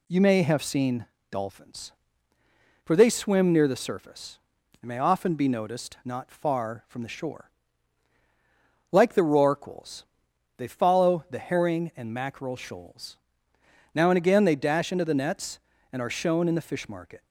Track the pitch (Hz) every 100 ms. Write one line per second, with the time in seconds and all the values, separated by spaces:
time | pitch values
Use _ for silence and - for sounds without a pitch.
0 | _ 180 196 190 160 147 - 147 135 123
1 | - _ _ 98 98 - - - - _
2 | _ _ _ _ _ _ _ _ - 165
3 | 233 - - 190 185 165 147 123 - 101
4 | - - - - _ _ _ _ 120 120
5 | 151 190 190 151 139 117 107 120 - -
6 | 123 123 - - 156 131 110 113 _ 123
7 | 113 - 165 - - _ _ _ _ _
8 | _ _ _ _ _ _ _ _ _ 180
9 | 226 - 160 147 143 139 - - - -
10 | _ _ _ _ _ - 123 - 180 185
11 | 180 180 - 117 - 180 175 165 165 -
12 | 113 120 135 - 131 123 - 92 87 -
13 | - - _ _ _ _ _ _ _ 147
14 | 175 180 175 202 196 143 147 160 165 185
15 | 160 143 143 202 - - _ _ _ 131
16 | 120 - 175 165 175 165 - 139 - 98
17 | 87 - _